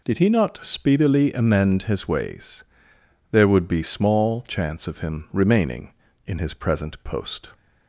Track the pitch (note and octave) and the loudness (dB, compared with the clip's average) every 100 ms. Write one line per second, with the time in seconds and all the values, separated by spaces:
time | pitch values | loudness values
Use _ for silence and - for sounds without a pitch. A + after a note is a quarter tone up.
0 | - A2 F#3+ A3+ G3+ - - - C#3 C#3+ | -4 0 2 2 0 -4 -8 -2 2 4
1 | D3 C#3 C#3+ - A#2 G2+ G2 F#2+ G#2+ G2 | 4 4 2 2 2 4 4 0 0 -4
2 | - D#2 G1+ G1+ - - - _ _ _ | -2 -4 -4 -10 -16 -18 -20 _ _ _
3 | _ _ _ A2 G2+ G2 F2 E2+ D#2+ - | _ _ _ 4 6 4 2 -4 -4 -2
4 | G2+ G#2+ A2 A2+ - - D#2+ D#2+ - - | 0 2 0 -4 -6 -6 -6 -6 -10 -8
5 | E2 D#2 - F#2+ G2 A#2 D2 A#1+ - _ | -8 -8 -6 0 4 4 2 -6 -14 _
6 | _ _ - E2 D#2+ - - D2+ D#2 - | _ _ -10 -6 -6 -4 -4 -2 -4 -10
7 | - A#1 - - - _ _ _ | -8 -8 -8 -14 -16 _ _ _